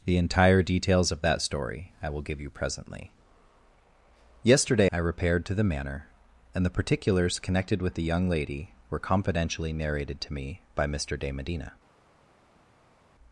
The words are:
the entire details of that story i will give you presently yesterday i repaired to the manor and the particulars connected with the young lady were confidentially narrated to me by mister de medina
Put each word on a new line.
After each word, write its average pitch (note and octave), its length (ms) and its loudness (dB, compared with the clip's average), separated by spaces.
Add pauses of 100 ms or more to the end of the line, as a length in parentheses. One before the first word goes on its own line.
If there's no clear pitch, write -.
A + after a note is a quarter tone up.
the F2+ 120 2
entire F#2 460 6
details F2+ 480 2
of D2+ 100 -8
that D#2+ 220 0
story C2+ 480 -6 (100)
i D2+ 80 -6
will D2 140 -6
give C#2+ 180 -8
you C#2+ 80 -12
presently - 600 -10 (1300)
yesterday A2 500 6
i F2 80 -2
repaired E2+ 480 0
to G2 80 -4
the G#2+ 80 0
manor C#2+ 460 -4 (480)
and F#2 100 2
the - 120 0
particulars F#2 600 2
connected F#2 420 -2
with F2+ 140 -2
the E2+ 80 -4
young E2+ 260 2
lady D2 460 -4 (160)
were D2+ 80 -4
confidentially E2+ 760 -2
narrated D2 500 -4
to - 100 -10
me C#2 300 -8 (120)
by D2 120 0
mister C#2+ 300 -4
de C#2 140 -6
medina C#2 440 -8 (1600)